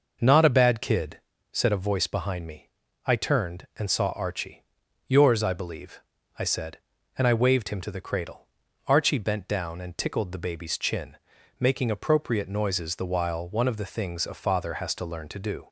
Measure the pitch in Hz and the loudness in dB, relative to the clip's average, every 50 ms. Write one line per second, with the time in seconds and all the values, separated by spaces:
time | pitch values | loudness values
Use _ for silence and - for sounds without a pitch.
0 | _ _ _ _ 117 123 139 156 160 147 120 131 123 123 117 110 - - 113 90 | _ _ _ _ 4 6 8 8 6 6 6 6 6 6 4 0 0 0 2 2
1 | 80 73 - - _ _ _ _ _ _ - - - 110 104 95 95 104 101 92 | 2 -4 -10 -16 _ _ _ _ _ _ -4 0 2 2 2 2 0 0 0 0
2 | - - - 95 85 101 92 90 82 80 76 76 _ _ _ _ _ _ _ _ | 0 -2 -2 -4 -2 -2 -4 -4 -6 -8 -10 -12 _ _ _ _ _ _ _ _
3 | _ - 123 117 - - 147 123 98 87 87 90 - _ _ - 107 98 - - | _ 0 0 0 2 0 0 0 0 -2 -6 -10 -14 _ _ -8 -4 -4 0 0
4 | 104 95 - - 101 90 - - - - - - _ _ _ _ _ _ _ _ | 0 0 0 -2 -4 -4 -4 -6 -8 -8 -12 -20 _ _ _ _ _ _ _ _
5 | _ _ 131 139 147 131 117 107 107 95 92 85 92 87 82 80 76 - - - | _ _ 6 6 8 8 6 4 2 0 0 -2 -4 -6 -6 -10 -12 -14 -18 -20
6 | _ _ _ _ _ _ _ - 98 - - - 80 82 - - _ _ _ _ | _ _ _ _ _ _ _ -6 -4 -2 -2 -4 -4 -8 -10 -14 _ _ _ _
7 | _ _ _ - 127 123 120 110 123 127 131 127 107 - 104 95 87 107 92 95 | _ _ _ 0 2 4 4 4 4 4 4 2 0 -2 -6 -6 -6 -6 -8 -8
8 | - - - 95 85 - - - _ _ _ _ _ _ _ _ _ - 135 156 | -6 -4 -4 -4 -4 -6 -12 -18 _ _ _ _ _ _ _ _ _ 2 2 4
9 | - - 156 120 98 110 104 107 92 - 104 95 87 85 85 90 90 90 87 - | 4 2 -2 0 0 -2 -2 -2 -2 -2 -2 -2 -2 -4 -6 -6 -8 -8 -8 -6
10 | - 151 - 117 104 92 87 87 85 90 85 78 85 82 - - - - - 92 | -6 -2 -2 -2 -4 -2 -6 -6 -4 -6 -6 -6 -6 -8 -8 -6 -4 -4 -2 -4
11 | 73 71 73 _ _ _ _ _ _ _ _ _ 123 131 135 - 127 113 107 - | -4 -8 -14 _ _ _ _ _ _ _ _ _ 0 0 2 2 0 -2 -2 -2
12 | - - 151 151 - - 120 104 90 85 98 104 107 101 95 - 82 80 - - | 0 0 0 0 2 0 0 0 0 -2 -2 0 0 0 -2 -4 -4 -6 -6 -6
13 | 98 90 90 87 87 87 85 82 87 87 101 110 123 131 113 104 101 - - 117 | -2 0 0 0 0 0 -2 -4 -6 -4 -2 0 0 0 -2 -4 -8 -6 -4 -4
14 | 101 87 85 85 - - 98 - - 104 95 90 82 85 80 - 92 85 - - | -4 -4 -4 -6 -6 -8 -8 -4 0 0 0 0 0 -4 -6 -6 -6 -8 -6 -6
15 | 92 85 85 80 78 76 - 98 95 87 85 71 - - | -6 -6 -6 -8 -8 -10 -10 -6 -6 -6 -6 -6 -8 -14